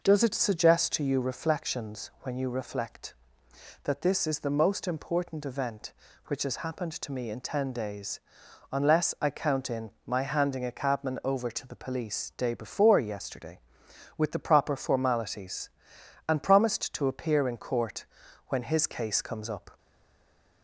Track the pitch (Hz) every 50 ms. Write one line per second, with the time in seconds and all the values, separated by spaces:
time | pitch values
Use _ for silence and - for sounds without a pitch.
0 | _ 196 202 196 233 214 - - - - 190 156 - 160 170 165 - - - -
1 | 147 135 135 131 120 127 127 - - 160 151 143 - - - 127 113 107 104 -
2 | - - _ _ - 135 123 127 131 127 120 131 123 - - - 117 - _ -
3 | - - - _ _ _ _ _ _ _ - - - - - - _ - 135 -
4 | - 175 190 - - 156 151 - - 143 143 147 156 196 196 - - 185 165 151
5 | - - 170 175 175 - - 156 - 139 123 139 131 117 110 110 - - _ _
6 | - - - _ _ - 143 - - 139 - - - 165 160 - 180 165 151 -
7 | - - 135 131 123 113 107 127 - - - 147 139 135 120 120 110 104 104 101
8 | 101 - - - _ _ _ - - - - - - _ - 139 143 147 156 170
9 | 170 - - _ - 147 - - - 156 139 135 127 - 120 113 113 104 _ _
10 | _ 139 127 127 135 135 143 151 143 143 131 131 123 123 - - - 139 - -
11 | - 135 131 - - 135 139 127 120 120 - - - 123 117 - - - 127 127
12 | 117 107 - - - - _ - 127 120 120 - 113 - - - 208 226 214 160
13 | 117 104 104 98 - - - - - 80 90 - _ _ _ _ _ - - -
14 | - - - - 156 151 - 156 - - 160 147 - - 143 - - - 139 127
15 | 131 127 120 117 110 - - 107 95 90 - - - - _ _ _ - - -
16 | - - - - _ - 160 151 - - 196 202 220 220 - - - - - -
17 | 147 135 131 - - 160 151 147 139 127 120 - - - - 120 117 104 - -
18 | - _ _ - - - - - _ _ - 127 123 117 156 160 156 - - -
19 | 117 110 107 - - - 120 110 107 113 107 90 _ - - _ _ _ _ _
20 | _ _ _ _ _ _ _ _ _ _ _ _